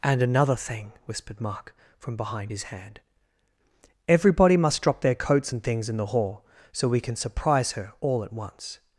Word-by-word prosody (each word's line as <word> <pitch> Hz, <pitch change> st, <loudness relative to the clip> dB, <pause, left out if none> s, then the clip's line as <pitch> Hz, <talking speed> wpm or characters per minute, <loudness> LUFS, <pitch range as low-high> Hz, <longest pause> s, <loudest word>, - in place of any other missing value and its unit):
"And 140 Hz, -2 st, +2 dB
another 130 Hz, +2 st, +4 dB
thing," 110 Hz, -3 st, -9 dB
whispered 110 Hz, -1 st, -10 dB
Mark 105 Hz, -3 st, -9 dB, 0.2 s
from 120 Hz, -, -9 dB
behind 110 Hz, -2 st, -7 dB
his 100 Hz, -2 st, -7 dB
hand 105 Hz, +4 st, -15 dB, 1.1 s
"everybody 180 Hz, +2 st, +7 dB
must 155 Hz, -4 st, +2 dB
drop 145 Hz, -, +1 dB
their 130 Hz, -2 st, +3 dB
coats 140 Hz, 0 st, +1 dB
and 120 Hz, -3 st, -6 dB
things 115 Hz, -2 st, -3 dB
in 110 Hz, -, -4 dB
the 105 Hz, -2 st, -3 dB
hall, 105 Hz, -4 st, -3 dB, 0.3 s
so 135 Hz, -, -1 dB
we 120 Hz, 0 st, +1 dB
can 120 Hz, -1 st, -7 dB
surprise 130 Hz, +4 st, 0 dB
her 100 Hz, -1 st, -10 dB
all 125 Hz, -7 st, -1 dB
at -, -, -16 dB
once." 110 Hz, -3 st, -11 dB
120 Hz, 180 wpm, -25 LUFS, 105-140 Hz, 1.1 s, everybody